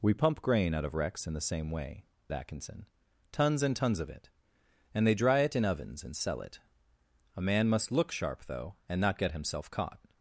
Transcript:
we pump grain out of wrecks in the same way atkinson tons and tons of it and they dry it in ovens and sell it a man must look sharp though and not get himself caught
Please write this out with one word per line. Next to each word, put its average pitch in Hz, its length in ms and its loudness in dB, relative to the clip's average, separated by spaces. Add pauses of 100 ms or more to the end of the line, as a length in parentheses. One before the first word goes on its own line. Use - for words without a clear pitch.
we 107 120 6
pump 151 280 2
grain 101 320 4
out 76 120 0
of 73 100 -4
wrecks 78 340 -2
in 78 60 -4
the 76 80 -4
same 80 280 -4
way 78 360 -6 (260)
atkinson - 540 -10 (440)
tons 147 320 2
and 135 140 2
tons 113 220 2
of 73 100 -4
it - 220 -16 (640)
and 110 120 4
they 110 80 6
dry 127 260 4
it 147 140 2
in 117 100 2
ovens 71 380 -2
and - 140 -10
sell 65 240 -4
it - 200 -14 (720)
a 92 80 -8
man 104 260 2
must 110 220 2
look 165 200 2
sharp - 360 -4
though 65 300 -8 (120)
and 90 100 -2
not 98 200 2
get 87 140 0
himself 76 360 -6
caught - 320 -6 (200)